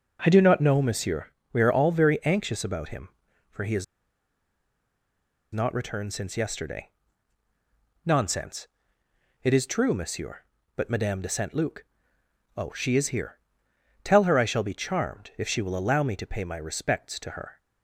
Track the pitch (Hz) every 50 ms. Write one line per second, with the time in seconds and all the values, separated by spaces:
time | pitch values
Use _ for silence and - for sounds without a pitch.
0 | _ _ _ - - 170 175 196 190 185 180 - 147 147 139 139 139 123 110 -
1 | - 104 82 73 - - _ _ _ _ - 120 113 120 - 131 143 170 170 160
2 | 160 151 151 - - 147 180 208 - - 113 - - 98 92 82 78 - - -
3 | - - _ _ _ _ _ _ _ _ _ - 101 104 110 98 90 _ _ _
4 | _ _ _ _ _ _ _ _ _ _ _ _ _ _ _ _ _ _ _ _
5 | _ _ _ _ _ _ _ _ _ _ - 110 110 - - 123 120 - - 104
6 | 104 101 - - 101 92 - 117 110 101 - - 80 71 53 52 - _ _ _
7 | _ _ _ _ _ _ _ _ _ _ _ _ _ _ _ _ _ _ _ _
8 | _ 165 160 139 110 90 - - - - - - - _ _ _ _ _ _ _
9 | _ _ _ _ _ _ _ _ _ 131 131 135 - - - - 254 262 156 95
10 | 80 - - - 76 58 - - _ _ _ _ _ _ _ - - - 117 107
11 | 107 104 98 95 95 - - - 107 87 - 143 160 143 - - _ _ _ _
12 | _ _ _ _ _ _ _ _ _ _ _ - 98 71 - - - 127 123 135
13 | 143 - - 107 71 - - _ _ _ _ _ _ _ _ _ _ _ _ _
14 | _ - 190 208 202 180 160 127 117 - - - 101 107 92 - - - 190 175
15 | 113 69 - - - - _ - - - - 123 101 92 92 92 92 110 135 151
16 | 147 127 101 - - _ - 110 95 85 82 82 78 80 - - - - 117 -
17 | _ - - - - - - - - - - _ _ _ _ _